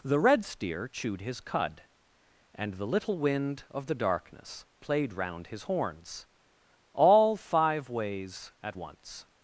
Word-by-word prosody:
The 140 +2 +2
red 255 - +6
steer 100 - -6
chewed 110 -6 -6
his 120 +1 -7
cud, - - -3 0.7
and 105 -1 -5
the 100 +1 -6
little 210 0 0
wind 140 -1 -1
of 140 0 -7
the 160 - -1
darkness - - -4 0.2
played 145 -5 -1
round 90 -3 -6
his 110 - -11
horns, 85 - -5 0.7
all 220 +2 +8
five 155 -7 +1
ways 100 -5 -6
at - - -8
once. - - -13
135 Hz, 140 wpm, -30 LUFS, 100-160 Hz, 0.7 s, all